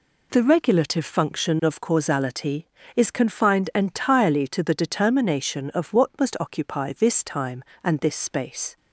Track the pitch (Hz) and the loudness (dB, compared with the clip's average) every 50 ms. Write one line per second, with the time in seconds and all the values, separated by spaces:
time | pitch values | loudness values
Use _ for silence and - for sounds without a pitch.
0 | _ _ _ _ _ _ - 247 226 262 320 339 - - 196 170 151 - - 170 | _ _ _ _ _ _ 2 2 4 6 4 4 4 4 2 2 2 0 -2 -4
1 | 151 - - 185 156 - - - - 175 160 160 160 160 151 - - - 165 160 | -4 -2 0 0 0 0 -2 -4 -2 0 0 2 2 0 -2 -2 -4 0 0 0
2 | 147 - 147 139 135 127 - - - 143 143 151 - _ _ _ - - - - | 2 0 0 0 0 -4 -6 -6 -6 -4 -6 -6 -8 _ _ _ -20 -4 0 0
3 | 233 - - - 240 220 - - 226 202 196 196 190 - _ 208 196 185 _ - | 0 0 2 0 0 0 2 2 2 4 4 2 0 0 _ 0 0 0 _ -6
4 | - - 269 262 226 170 147 147 139 127 - - 160 - 156 - 170 - - - | 0 2 4 4 4 4 2 0 -2 -2 -2 -4 0 0 0 0 -2 -4 -2 0
5 | 202 220 254 277 247 190 151 135 - - - 143 135 143 - 175 165 - - 226 | 0 2 2 2 2 0 0 -2 -2 -4 -6 -6 -8 -4 -4 -4 -6 0 2 2
6 | 262 - _ - 180 - - - 143 - - - 147 - - 147 135 139 143 _ | 2 2 _ -4 -4 -2 -2 -6 -8 -6 -4 -8 -6 -6 -6 -6 -6 -6 -2 _
7 | - 156 - - - - - 143 135 127 127 127 - _ - _ - 175 160 139 | 2 2 2 -2 -6 -6 -6 -6 -4 -4 -6 -10 -14 _ -20 _ 0 0 0 2
8 | - 151 - - - - - 143 127 123 - - - - - _ _ _ | 0 -2 -2 -2 -10 -6 -4 -6 -6 -6 -10 -12 -12 -12 -12 _ _ _